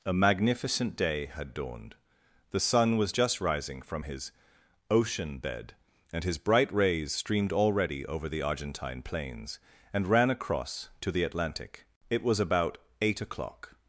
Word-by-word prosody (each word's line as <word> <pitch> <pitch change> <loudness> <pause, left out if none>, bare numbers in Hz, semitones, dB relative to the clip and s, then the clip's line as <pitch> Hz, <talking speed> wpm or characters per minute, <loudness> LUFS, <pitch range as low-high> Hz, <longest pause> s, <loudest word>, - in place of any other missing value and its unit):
A 95 - -1
magnificent 115 +6 +3
day 75 -2 0
had 70 -5 -10
dawned. - - -9 0.6
The - - -1
sun 115 -1 +5
was 105 -3 +1
just 125 -3 +2
rising 70 -6 -2
from 75 +1 -7
his 70 -3 -8 0.6
ocean 110 - +2
bed, 60 - -8 0.4
and 85 +1 -4
his 90 -3 0
bright 115 - +4
rays 90 -8 +2
streamed 100 -2 0
already 100 -10 +2
over 80 0 -5
the 80 0 -3
Argentine 70 -3 -5
plains, 70 -7 -7 0.3
and 100 -2 0
ran 120 +3 +7
across 130 - -3
to - - -2
the - - +1
Atlantic. - - -4 0.2
It 115 0 0
was 110 -3 +3
about 90 -4 +1 0.2
eight 110 -1 +2
o'clock. - - -9
90 Hz, 150 wpm, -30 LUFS, 75-110 Hz, 0.6 s, ran